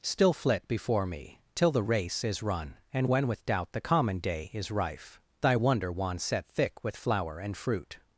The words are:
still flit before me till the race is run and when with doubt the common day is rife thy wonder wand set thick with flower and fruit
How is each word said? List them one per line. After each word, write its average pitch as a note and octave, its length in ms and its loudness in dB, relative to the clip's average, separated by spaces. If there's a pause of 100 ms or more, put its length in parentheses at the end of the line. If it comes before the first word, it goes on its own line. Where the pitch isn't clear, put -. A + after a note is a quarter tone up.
still F#3+ 300 4
flit A2+ 340 0
before G#2+ 380 0
me E2+ 360 -8 (120)
till E3+ 180 4
the B2+ 120 2
race G2 400 0
is G#2+ 200 -2
run E2+ 340 -4 (140)
and C3 160 0
when C3 200 2
with A#2 180 -4
doubt F#2 280 -2
the A2+ 80 -4
common B2 360 2
day E2 340 -4
is G#2+ 200 -6
rife F2+ 500 -4 (200)
thy B2+ 140 4
wonder A2+ 360 2
wand F2+ 320 -2
set - 240 -2
thick - 360 -2
with A2 140 -6
flower F2 460 -2
and G2 160 -4
fruit - 420 -4 (180)